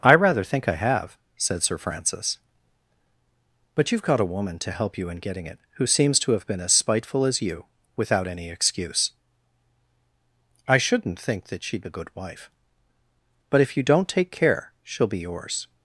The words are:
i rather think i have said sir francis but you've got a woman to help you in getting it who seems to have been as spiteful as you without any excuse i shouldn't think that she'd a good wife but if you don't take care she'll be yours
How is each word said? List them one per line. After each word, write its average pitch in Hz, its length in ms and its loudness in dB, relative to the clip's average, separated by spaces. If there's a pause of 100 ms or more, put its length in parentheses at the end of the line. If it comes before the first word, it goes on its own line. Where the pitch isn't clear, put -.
i 135 120 12
rather 165 280 4
think 135 240 -2
i 87 80 0
have 107 420 -2 (200)
said 87 240 -2
sir - 160 -2
francis - 640 -6 (1400)
but - 160 2
you've 226 160 -2
got 139 120 4
a 92 120 2
woman 92 280 -4
to - 120 -6
help - 260 -4
you 90 120 -6
in 87 80 -8
getting 92 280 -8
it - 140 -14 (160)
who 135 100 0
seems 143 340 4
to - 120 0
have 107 160 0
been 98 120 -4
as 87 140 0
spiteful 117 500 2
as 131 180 0
you 80 260 -6 (300)
without 101 300 0
any 87 220 -8
excuse - 640 -4 (1600)
i 131 100 4
shouldn't 127 420 0
think 104 280 -6
that 92 160 -10
she'd 95 240 -8
a 92 60 -10
good 82 260 -12
wife 90 340 -14 (1000)
but 143 100 6
if 135 160 2
you 139 60 0
don't 151 260 4
take 180 240 -2
care - 400 0 (100)
she'll - 260 0
be 101 100 -4
yours 87 480 -8 (180)